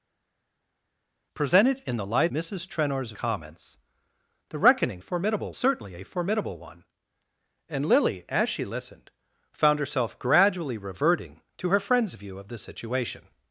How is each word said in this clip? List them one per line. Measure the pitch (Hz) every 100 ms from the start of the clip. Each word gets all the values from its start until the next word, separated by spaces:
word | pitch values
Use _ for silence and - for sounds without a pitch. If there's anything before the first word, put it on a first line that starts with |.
| _ _ _ _ _ _ _ _ _ _ _ _ _
Presented | - 139 175 240 262
in | - 120
the | 101
light | 117 165
Missus | 143 165 185 -
Trenor's | - 147 135 120
comments, | 113 120 101 78 80 - - _ _ _ _ _ _ _
the | 147
reckoning | 196 262 139 90
formidable | - 175 196 214 101 -
certainly | 254 269 101 87
a |
formidable | 98 180 170 - 127 82
one, | 80 85 _ _ _ _ _ _ _ _ _
and | 143 151
Lily, | 262 220 92 -
as | 143 233
she | - 107
listened, | 117 - - - _ _ _ _
found | - 151 147
herself | 143 135 113 -
gradually | 123 156 202 180 151 113
reverting | 98 90 151 165 80 76 _ -
to | 180
her | 196
friend's | - 247 214 107
view | 101 95
of | 98
the | 117
situation. | - - 110 127 117 - - _ _